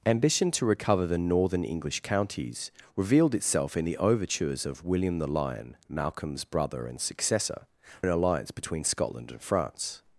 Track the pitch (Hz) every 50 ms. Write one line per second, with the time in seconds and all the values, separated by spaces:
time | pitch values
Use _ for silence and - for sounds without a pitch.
0 | _ 113 113 113 127 156 - - 190 180 - - 131 110 104 - - - 104 92
1 | 90 82 87 85 87 87 87 90 92 92 90 90 85 - 82 82 73 73 - -
2 | - - 101 98 104 101 - - 65 58 - - - - _ - - - _ -
3 | 95 98 131 151 165 156 113 101 - - - 82 69 71 - - 80 85 82 -
4 | 92 104 117 110 92 - - - 82 73 67 65 - 73 67 - 82 87 92 90
5 | 95 92 87 85 78 69 73 78 71 67 62 53 58 60 - _ _ - 73 78
6 | 73 76 - - - 76 69 69 - _ - 82 73 62 67 64 60 60 62 67
7 | - - - - - - 113 104 - - - - - _ _ _ _ - - -
8 | - 92 85 85 90 90 87 71 - - - - - - 87 78 73 - - -
9 | - - 50 60 58 58 60 57 - - 101 92 73 - - - - - - -
10 | _ _ _